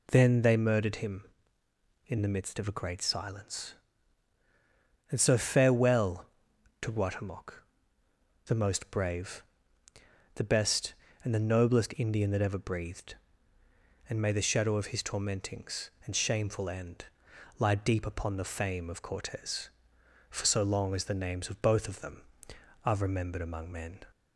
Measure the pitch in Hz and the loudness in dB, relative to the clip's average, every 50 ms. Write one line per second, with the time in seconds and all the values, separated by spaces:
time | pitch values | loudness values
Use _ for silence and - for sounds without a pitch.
0 | _ - - 131 127 123 123 120 113 117 113 113 113 110 110 107 104 107 104 - | _ 6 6 8 8 8 6 6 6 6 4 6 4 4 2 2 2 0 -2 -4
1 | - 104 95 92 - - _ _ _ _ _ _ _ _ _ _ _ _ _ _ | -6 -6 -6 -8 -12 -18 _ _ _ _ _ _ _ _ _ _ _ _ _ _
2 | _ - - 107 101 101 98 95 - - - - 101 101 101 - - 90 90 - | _ -4 -2 0 0 0 0 -2 -4 -4 -8 -6 -6 -4 -6 -4 -6 -6 -6 -4
3 | - - - - 101 101 98 101 101 - - - - - - _ _ _ _ _ | -4 -4 -4 -4 -6 -8 -12 -14 -14 -12 -12 -12 -12 -12 -16 _ _ _ _ _
4 | _ _ _ _ _ _ _ _ _ _ _ _ _ _ _ _ _ _ _ _ | _ _ _ _ _ _ _ _ _ _ _ _ _ _ _ _ _ _ _ _
5 | _ _ - 123 - - 131 117 - - - 139 131 131 127 120 123 123 123 117 | _ _ 0 2 4 6 6 4 2 2 4 6 6 6 6 6 6 6 6 4
6 | 104 92 87 90 - _ _ _ _ _ _ _ _ _ _ _ - 123 110 110 | 2 0 -2 -6 -12 _ _ _ _ _ _ _ _ _ _ _ -8 -4 -2 -2
7 | 95 92 - - - 95 85 - - - - - _ _ _ _ _ _ _ _ | -2 -2 -2 -6 -10 -10 -10 -12 -16 -18 -20 -20 _ _ _ _ _ _ _ _
8 | _ _ _ _ _ _ _ _ _ - 120 113 104 101 92 - - _ - 104 | _ _ _ _ _ _ _ _ _ -2 0 2 2 0 0 -2 -6 _ -2 -2
9 | 95 90 87 87 95 - - - - _ _ _ _ _ _ _ _ - _ - | -2 0 -2 -4 -6 -10 -12 -16 -18 _ _ _ _ _ _ _ _ -20 _ -20
10 | _ _ _ _ _ _ _ - 113 101 117 110 104 - - - - - - _ | _ _ _ _ _ _ _ -6 0 4 4 4 4 2 0 -2 -4 -6 -12 _
11 | - - _ _ - 131 110 107 107 110 113 113 120 117 123 117 107 - - - | -20 -20 _ _ -4 -2 0 0 2 4 6 6 6 6 6 4 2 0 -4 -4
12 | 120 110 107 107 104 101 101 101 104 98 101 92 - - 92 87 85 85 90 - | -2 0 2 2 2 2 2 2 2 0 0 -4 -4 -4 -6 -6 -6 -8 -10 -14
13 | - - - - _ _ _ _ _ _ _ _ _ _ _ _ _ _ _ _ | -16 -18 -20 -20 _ _ _ _ _ _ _ _ _ _ _ _ _ _ _ _
14 | _ - 117 110 107 104 101 104 98 - - 120 107 110 107 104 98 - - 104 | _ -4 -2 0 0 2 2 2 0 2 2 2 2 2 0 0 -2 -4 -6 -8
15 | - - - 101 101 101 98 92 - - - - - - - - - - _ _ | -6 -4 -4 -4 -4 -4 -4 -6 -8 -10 -12 -12 -12 -10 -10 -10 -10 -14 _ _
16 | - - 101 - - - 117 107 104 101 - - 98 90 90 92 90 87 85 _ | -12 -6 -4 -2 0 0 0 0 -2 -4 -4 -6 -6 -6 -6 -6 -8 -12 -12 _
17 | - - _ _ _ - - - - - - - 110 104 104 101 - - 117 107 | -18 -20 _ _ _ -20 -20 -20 -20 -20 -4 0 2 2 2 2 2 2 2 2
18 | - 104 - - - 107 98 95 92 - - - 104 95 92 90 85 85 85 - | 0 -4 -6 -4 -4 -2 -2 -4 -6 -6 -4 -2 -2 -2 -2 -4 -6 -8 -10 -10
19 | - - - 92 - - - - - - - - - - _ _ _ _ _ _ | -8 -8 -8 -8 -6 -10 -12 -10 -8 -8 -8 -8 -8 -12 _ _ _ _ _ _
20 | _ _ _ _ _ _ - - - - - 113 101 101 101 101 98 95 98 92 | _ _ _ _ _ _ -10 -4 -2 0 2 2 2 2 2 0 0 0 -2 -4
21 | - - 101 95 95 90 90 90 90 - 98 - - 110 110 107 - - 98 - | -2 -4 -4 -2 -2 -4 -4 -6 -6 -8 -8 0 2 2 2 2 0 -4 -10 -10
22 | - - - - - - - _ - - - - - - - _ _ 123 107 98 | -12 -14 -14 -16 -20 -20 -20 _ -20 -20 -20 -20 -20 -20 -20 _ _ -2 0 0
23 | 101 95 95 92 90 87 85 85 85 82 85 80 80 87 87 85 80 82 87 87 | 0 -2 -2 -2 -4 -4 -6 -6 -6 -6 -8 -8 -10 -10 -10 -10 -12 -12 -14 -16
24 | - - _ _ _ _ _ | -20 -20 _ _ _ _ _